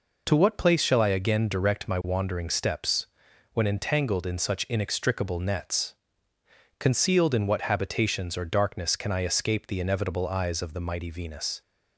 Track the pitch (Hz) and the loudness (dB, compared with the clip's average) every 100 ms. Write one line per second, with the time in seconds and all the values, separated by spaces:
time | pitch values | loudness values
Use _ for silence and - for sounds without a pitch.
0 | _ _ - 151 202 - 175 170 - 123 | _ _ 2 4 4 4 4 4 4 4
1 | 104 98 98 107 110 98 98 101 - 92 | 4 2 2 2 2 2 2 0 -2 -2
2 | 90 92 95 90 82 - - 82 - - | 0 -2 -2 -4 -4 -2 -2 -4 -4 -4
3 | - _ _ _ _ - 107 101 - 151 | -6 _ _ _ _ 0 0 0 0 0
4 | 139 95 90 87 - 98 - 117 101 - | 2 0 -2 -4 -2 -2 -2 -2 -2 0
5 | - - 95 87 92 95 - - - _ | -2 0 -2 -2 -2 -4 -4 -4 -6 _
6 | _ _ _ _ _ - _ _ 135 123 | _ _ _ _ _ -20 _ _ 0 2
7 | - 180 165 123 101 101 - 101 98 - | 2 4 4 2 2 0 0 -2 0 0
8 | 110 - 90 92 85 101 101 - 85 - | 0 0 -4 -6 -2 0 0 -2 -4 -4
9 | 107 92 90 - - 107 - 92 90 95 | -2 -2 0 -2 0 -2 -2 -2 0 0
10 | 90 87 90 95 90 85 82 82 85 87 | 0 -2 -2 -2 -2 -2 -6 -6 -4 -4
11 | 85 80 82 73 - - _ _ _ | -6 -8 -10 -8 -8 -8 _ _ _